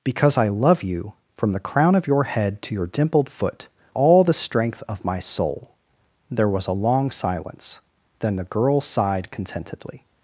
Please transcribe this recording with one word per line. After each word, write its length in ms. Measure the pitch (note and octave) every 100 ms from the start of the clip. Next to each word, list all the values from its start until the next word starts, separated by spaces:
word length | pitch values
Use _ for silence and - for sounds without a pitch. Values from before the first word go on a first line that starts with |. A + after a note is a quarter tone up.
"Because 340 | - B2 D3 C3+
I 100 | G#2+
love 340 | G2+ C#3 F3+
you, 320 | F#2+ F2 G#2 - _ -
from 140 | G#2+
the 80 | F#2+
crown 340 | - C#3 E3
of 120 | F#3+ D3+
your 160 | C#3
head 380 | C3+ - G2+ G2+
to 100 | -
your 140 | G#2 F2
dimpled 420 | C#3+ D#3 D3+ C3+
foot, 380 | - F#2+ - - _ _
all 280 | A#2+ C#3+ F3+
the 100 | F3
strength 500 | D#3+ - A#2 A#2 - -
of 160 | G2
my 140 | - F#2
soul." 560 | - - D#2+ C#2 - _ _ _ _ _ _
There 180 | A#2 G#2
was 180 | F#2+ F#2+
a 60 |
long 380 | F#2+ A2 C3 C3+
silence, 680 | - F#2 F2+ D#2+ - - - _ _ _ _
then 160 | A2+ F#2+
the 80 |
girl 360 | F2+ G#2+ B2+ C#3+
sighed 500 | - - G2 F#2+ F2+
contentedly. 760 | - F#2 F2 D#2+ - - - _ _